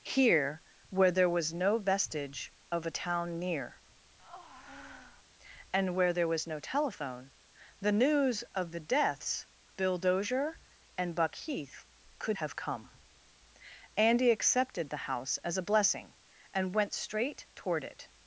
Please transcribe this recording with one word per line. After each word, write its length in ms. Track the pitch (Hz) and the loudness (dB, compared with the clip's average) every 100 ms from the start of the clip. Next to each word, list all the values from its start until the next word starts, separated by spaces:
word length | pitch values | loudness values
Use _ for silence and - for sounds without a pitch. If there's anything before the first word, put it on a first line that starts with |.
Here, 600 | - 262 254 165 139 156 - - - | 0 4 6 6 2 -4 -14 -20 -4
where 240 | 185 185 | 4 6
there 160 | 180 180 | 6 4
was 240 | 170 156 | 4 0
no 260 | 170 190 226 | 0 2 2
vestige 760 | 190 190 - 151 139 143 - - - | 2 0 0 -4 -6 -8 -12 -16 -4
of 140 | 170 160 | -4 -2
a 40 | |
town 480 | - 180 175 175 170 | -6 -2 -2 -2 -4
near, 440 | 180 156 123 - - - - - - 349 - 262 269 277 269 262 - - _ _ - - - | -2 -2 -4 -12 -20 -20 -20 -20 -20 -20 -18 -20 -18 -18 -16 -18 -20 -20 _ _ -20 -20 -4
and 220 | 196 190 | 0 0
where 180 | 180 180 | 2 2
there 140 | 175 170 | 4 2
was 200 | 160 165 | 0 -2
no 120 | 156 | -6
telephone, 720 | - 277 294 - 139 123 135 - _ - - - | -2 -2 -2 -4 -6 -6 -14 -20 _ -20 -20 -4
the 120 | 202 | 0
news 500 | 202 277 294 269 220 - | 4 4 4 2 0 -4
of 180 | 190 175 | -4 -4
the 80 | 165 | -6
deaths 680 | 156 269 214 139 - - - _ _ - | 0 2 2 0 -6 -8 -10 _ _ -2
Bill 220 | 185 180 | 0 2
Dozier 600 | 185 185 208 254 294 330 - - _ - | 2 2 0 -2 -2 -6 -20 -20 _ -4
and 200 | 180 165 | -4 0
Buck 180 | 160 | 0
Heath 500 | - - 240 143 - - _ - - | 0 -6 -6 -6 -14 -20 _ -20 -8
could 180 | - 208 | -4 -2
have 200 | 151 - | -4 -4
come. 340 | - 117 113 - - - - _ - - - - - - | -6 -6 -8 -20 -20 -20 -20 _ -20 -20 -20 -20 -8 2
Andy 360 | 220 240 247 | 4 6 4
accepted 580 | 220 - 254 262 - 151 | 4 2 2 0 -4 -6
the 60 | 143 | -6
house 420 | - 127 131 - | -4 -4 -4 -6
as 200 | 170 175 | -4 -4
a 40 | |
blessing 520 | 180 214 202 127 101 - - - - | 2 2 2 -2 -10 -20 -20 -20 -6
and 220 | 190 190 | -4 0
went 180 | 202 202 | 0 -2
straight 540 | - - 214 262 - - | -4 -6 -2 -4 -6 -18
toward 300 | - 190 165 | -8 -2 -2
it. 240 | 139 - - - | -4 -14 -20 -20